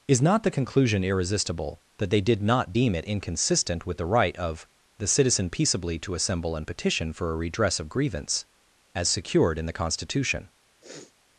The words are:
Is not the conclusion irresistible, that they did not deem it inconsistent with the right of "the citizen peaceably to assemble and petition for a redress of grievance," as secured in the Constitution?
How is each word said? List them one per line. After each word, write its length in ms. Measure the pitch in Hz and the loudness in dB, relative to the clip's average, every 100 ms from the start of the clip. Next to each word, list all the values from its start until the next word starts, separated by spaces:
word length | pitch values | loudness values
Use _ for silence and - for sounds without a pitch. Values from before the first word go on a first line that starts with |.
| - | 2
Is 140 | 127 | 4
not 220 | 151 220 | 6 4
the 80 | 196 | 2
conclusion 520 | - 127 135 127 104 | 0 2 4 4 2
irresistible, 760 | 95 95 90 101 - 82 76 78 _ - | 2 0 0 -2 -2 -4 -6 -8 _ -6
that 120 | 98 | 0
they 120 | 107 | 2
did 200 | 98 110 | 4 2
not 320 | 104 127 - | 4 2 2
deem 240 | 107 127 | 2 2
it 100 | 85 | 0
inconsistent 800 | - 104 - 82 - 90 - 85 | -2 -4 -4 -4 0 0 0 -4
with 140 | - 85 | -4 -4
the 80 | 85 | 2
right 300 | 117 92 - | 4 2 0
of 320 | 85 80 - _ _ - | -6 -6 -12 _ _ -6
"the 80 | 104 | 0
citizen 440 | - 131 - 90 | 4 4 2 0
peaceably 480 | - 151 98 85 82 | 0 0 0 -2 -4
to 160 | - | -4
assemble 400 | 85 - 87 82 80 | -4 -2 -2 -2 -4
and 100 | 78 | -6
petition 460 | - 98 - 80 | -4 -4 -2 -4
for 200 | - 85 | -4 -2
a 40 | 80 | -2
redress 440 | 85 - 101 - | -2 0 0 0
of 80 | 78 | -4
grievance," 580 | 120 143 85 - - - _ _ _ _ | -2 -2 -4 -4 -6 -6 _ _ _ _
as 140 | 95 90 | -4 -2
secured 500 | - - 175 101 80 | -2 0 2 4 2
in 80 | 80 | -4
the 60 | |
Constitution? 800 | - 82 - - 139 131 - 98 _ _ _ - - - _ _ | -2 -4 -4 -4 -2 -2 -4 -8 _ _ _ -18 -18 -18 _ _